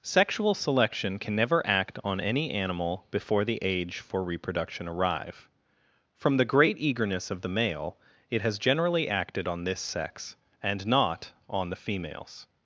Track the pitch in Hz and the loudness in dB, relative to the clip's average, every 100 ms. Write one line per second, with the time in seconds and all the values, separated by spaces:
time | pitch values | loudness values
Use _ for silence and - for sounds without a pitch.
0 | - 190 202 - 208 196 - 131 110 - | 2 2 2 2 0 0 2 4 4 2
1 | 101 98 - 104 117 170 - 98 95 - | -4 -4 -2 0 2 2 2 2 0 -4
2 | 101 95 98 131 160 104 95 87 85 92 | -2 -2 0 -2 -2 -2 -2 0 -2 -4
3 | _ 101 - 104 104 113 95 92 87 - | _ -6 0 2 2 0 0 0 -2 -8
4 | - 98 90 85 - 87 82 - 87 85 | -4 -4 -2 -4 -2 -2 -4 -6 -6 0
5 | 92 80 - - - _ _ _ _ _ | 0 0 -6 -14 -20 _ _ _ _ _
6 | _ _ 143 135 123 135 170 214 151 120 | _ _ 2 4 4 6 4 4 -2 0
7 | 107 92 - 92 92 98 117 76 76 - | 0 0 -2 -6 -2 0 0 -2 -6 -8
8 | _ _ _ 113 113 104 127 147 175 170 | _ _ _ 0 0 0 2 2 2 0
9 | 156 98 87 110 90 87 87 92 - 87 | 0 -2 -2 -2 -2 -2 -2 -2 -4 -4
10 | 73 - - - _ _ 101 101 98 131 | -6 -8 -16 -18 _ _ -4 -2 2 2
11 | 101 82 - _ - 98 90 90 - 98 | 2 -2 -10 _ -6 -4 -2 -6 -4 -4
12 | 82 - - - - _ | -6 -10 -14 -18 -20 _